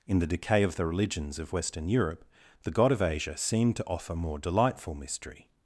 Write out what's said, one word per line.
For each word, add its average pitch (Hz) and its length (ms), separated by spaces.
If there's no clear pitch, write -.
In 95 120
the 85 80
decay 101 360
of 92 120
the 90 100
religions 82 520
of 80 160
western 82 340
Europe, 95 380
the - 80
god 120 200
of 113 100
Asia 78 360
seemed 113 380
to - 100
offer 85 300
more 80 240
delightful 92 560
mystery. - 560